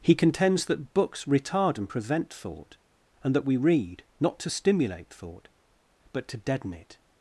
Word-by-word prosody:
He 170 - +7
contends 170 +3 +3
that 145 - -4
books 195 0 0
retard 145 +4 +2
and 100 -2 -6
prevent 140 +9 -3
thought, - - -13 0.4
and 135 +1 0
that 145 - +1
we 130 -1 +3
read, 125 - +2 0.2
not - - 0
to - - -5
stimulate 150 - 0
thought, 85 -1 -17 0.6
but - - -6
to - - -8
deaden 110 -4 -4
it. 85 -1 -20
140 Hz, 165 wpm, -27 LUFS, 100-170 Hz, 0.6 s, He